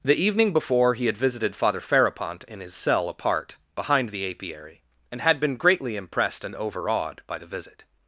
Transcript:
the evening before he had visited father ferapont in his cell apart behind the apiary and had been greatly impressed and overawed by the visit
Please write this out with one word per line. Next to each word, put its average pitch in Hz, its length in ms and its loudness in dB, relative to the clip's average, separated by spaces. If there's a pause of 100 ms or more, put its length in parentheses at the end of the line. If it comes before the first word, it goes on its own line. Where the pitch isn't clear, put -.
the 135 120 6
evening 202 360 2
before 123 440 4
he 120 100 -2
had 110 100 2
visited 110 400 0
father 101 240 0
ferapont 95 680 0
in 107 140 -12
his 90 140 -10
cell 104 340 0
apart 87 500 -2 (180)
behind 127 340 0
the 98 220 -6
apiary 80 500 -12 (300)
and - 100 -8
had 160 180 2
been 139 180 0
greatly 143 380 0
impressed 98 480 -2
and 101 120 -8
overawed 92 720 -2
by 85 100 -6
the 82 120 -12
visit 90 360 -10 (260)